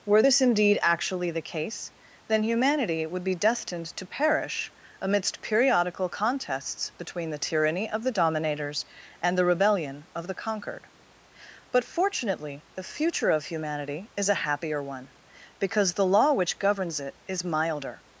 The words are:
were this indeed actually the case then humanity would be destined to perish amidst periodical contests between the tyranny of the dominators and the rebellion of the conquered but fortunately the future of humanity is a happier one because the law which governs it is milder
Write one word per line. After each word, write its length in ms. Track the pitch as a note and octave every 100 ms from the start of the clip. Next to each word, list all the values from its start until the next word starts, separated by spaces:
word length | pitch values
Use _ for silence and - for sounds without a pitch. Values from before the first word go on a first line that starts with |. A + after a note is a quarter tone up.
were 200 | - G#3
this 200 | C4 -
indeed 380 | B3+ G#3 G#3 G3+
actually 520 | E3+ E3+ - F#3 F3
the 100 | D#3+
case 480 | - D#3+ E3+ - - - - - -
then 160 | A3
humanity 600 | A3 A#3 C4+ D4+ G3+ D#3+
would 200 | D#3+ F3+
be 100 | F3+
destined 520 | F3+ G#3 A#3+ - E3+ E3 -
to 80 |
perish 640 | F#3 - D4+ D#3 D3+ - - - - -
amidst 400 | F#3+ G3+ - -
periodical 720 | - G#3+ C4+ G3 F3 - F#3
contests 840 | - G#3+ C4+ - C3+ - - - -
between 320 | E3 F3 E3
the 80 | D3
tyranny 520 | - D#3+ D#3 E3+ A3+
of 120 | A3
the 100 | A#3+
dominators 720 | A3 E3 D#3 D#3 D3+ D3 D3 - - - -
and 160 | F3 F#3
the 80 | F3+
rebellion 600 | E3+ G3+ G3+ C#3+ C#3+ D3+
of 120 | - F3
the 80 |
conquered 520 | F#3 - G#3+ D#3+ - - - - - _ - - - -
but 120 | B3
fortunately 840 | B3 - G4 - A3+ F3 D3 C#3+ -
the 100 | -
future 460 | F#3 - D#4+ - G#3+
of 160 | D#3 -
humanity 680 | D#3+ D#3 D3 C#3+ D3 G#3 -
is 100 | F#3+
a 160 | E3+
happier 380 | D3+ D3 D#3 D3+
one 300 | C#3 C3 C3 - - - - -
because 360 | G3 G#3+ F#3+
the 100 | F#3+
law 300 | F#3 G3 C#4+
which 240 | B3+ F3 -
governs 420 | G3 G3 F3+ D3+
it 160 | C#3 - -
is 160 | F#3
milder 640 | F3 D#3 E3 D3+ C3 A2 - -